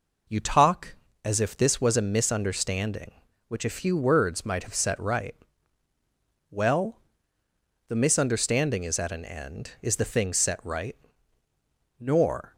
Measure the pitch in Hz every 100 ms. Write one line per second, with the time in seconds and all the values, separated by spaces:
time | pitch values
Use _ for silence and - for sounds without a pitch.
0 | _ _ _ 107 - 147 151 185 - -
1 | _ _ 110 107 104 - 123 - 120 117
2 | 101 107 - 110 95 - - 95 107 104
3 | - - _ _ _ 113 113 - 185 180
4 | 127 156 95 82 107 92 - - - -
5 | 95 117 101 - _ _ _ _ _ _
6 | _ _ _ _ _ 101 107 151 202 -
7 | _ _ _ _ _ _ _ _ _ 113
8 | 135 - 135 113 - 117 151 104 87 78
9 | 85 82 - 82 67 - - - - -
10 | 110 120 95 - - 87 87 80 101 -
11 | _ _ _ _ _ _ _ _ _ _
12 | 120 160 127 123 -